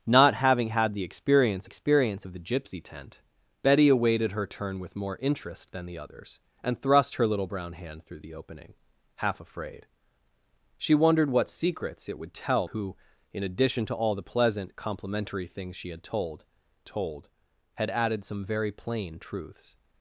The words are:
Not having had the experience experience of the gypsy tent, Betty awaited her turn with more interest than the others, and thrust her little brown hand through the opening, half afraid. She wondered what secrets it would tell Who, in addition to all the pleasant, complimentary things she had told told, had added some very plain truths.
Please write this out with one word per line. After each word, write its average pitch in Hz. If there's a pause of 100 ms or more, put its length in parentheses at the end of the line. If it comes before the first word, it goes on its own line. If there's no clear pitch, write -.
Not 127
having 120
had 110
the 101
experience 120
experience 127
of 90
the 95
gypsy 98
tent, 71 (400)
Betty 143
awaited 113
her 101
turn 95
with 92
more 98
interest 123
than 90
the 87
others, - (240)
and 120
thrust 139
her 117
little 98
brown 87
hand 80
through 80
the 80
opening, 78 (440)
half 104
afraid. - (920)
She -
wondered 156
what 123
secrets -
it 80
would 82
tell 110
Who, 101 (360)
in 98
addition 110
to 123
all 107
the 95
pleasant, 107
complimentary 101
things 92
she -
had 85
told 85 (400)
told, 80 (460)
had 107
added 113
some 101
very 107
plain 98
truths. - (240)